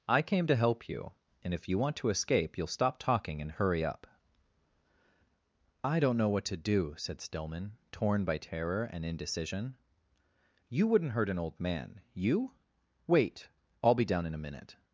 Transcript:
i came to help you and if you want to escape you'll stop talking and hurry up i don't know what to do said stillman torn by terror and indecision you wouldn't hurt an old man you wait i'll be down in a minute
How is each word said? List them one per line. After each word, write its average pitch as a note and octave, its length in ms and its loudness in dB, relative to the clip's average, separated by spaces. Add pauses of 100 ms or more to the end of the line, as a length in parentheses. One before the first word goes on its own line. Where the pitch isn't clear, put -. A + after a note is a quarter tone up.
i B2+ 140 4
came F3+ 260 0
to D3 80 6
help A#2 340 2
you - 240 -8 (300)
and F2+ 100 -2
if E2+ 140 -4
you F#2 100 0
want C#3 200 0
to A#2+ 120 0
escape F#2+ 480 0
you'll E2 100 -2
stop - 320 -2
talking E2 420 -2
and D#2 100 -6
hurry F2 340 2
up - 220 -6 (1800)
i D#3 160 2
don't B2+ 180 4
know A2 100 4
what G2+ 180 2
to G2 100 -4
do E2+ 420 2
said - 220 -8
stillman E2 580 -8 (140)
torn G#2 320 0
by E2 140 0
terror E2+ 460 -2
and E2 220 -6
indecision E2+ 680 -6 (920)
you D#3+ 180 0
wouldn't F3+ 260 2
hurt G#2+ 180 2
an F#2 80 0
old E2 220 -4
man E2+ 400 -4 (140)
you C#3 400 0 (520)
wait D#3 420 2 (340)
i'll A#2+ 120 6
be A#2+ 100 2
down F2 220 0
in D#2+ 80 -4
a D#2 40 -6
minute D2 380 -12 (180)